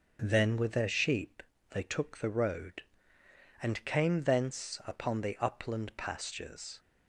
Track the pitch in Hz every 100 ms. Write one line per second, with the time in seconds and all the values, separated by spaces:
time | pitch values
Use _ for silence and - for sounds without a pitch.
0 | _ - 104 110 107 113 117 120 107 -
1 | - 120 - - - _ _ - - -
2 | 147 - 113 110 110 85 85 - - _
3 | _ _ - - - - 120 110 - 151
4 | 165 175 143 127 131 - - - - -
5 | 123 110 104 - 123 - - 113 107 -
6 | - 90 - - 87 - - - _ _